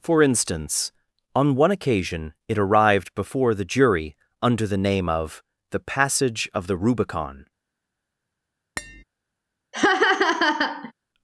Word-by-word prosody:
For 165 Hz, -2 st, +4 dB
instance, 105 Hz, -, 0 dB, 0.4 s
on 140 Hz, +2 st, +3 dB
one 150 Hz, +5 st, +4 dB
occasion 90 Hz, -, -3 dB
it 110 Hz, -, -3 dB
arrived 105 Hz, -2 st, +3 dB
before 115 Hz, +4 st, -1 dB
the 100 Hz, -4 st, -8 dB
jury 80 Hz, -, +2 dB, 0.3 s
under 120 Hz, -2 st, +1 dB
the 100 Hz, -1 st, -3 dB
name 95 Hz, -2 st, -1 dB
of 80 Hz, -1 st, -4 dB, 0.3 s
the -, -, -5 dB
"Passage 135 Hz, -4 st, 0 dB
of 105 Hz, -, -4 dB
the 100 Hz, -, -2 dB
Rubicon!" 85 Hz, -, -3 dB
105 Hz, 100 wpm, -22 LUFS, 85-125 Hz, 0.4 s, For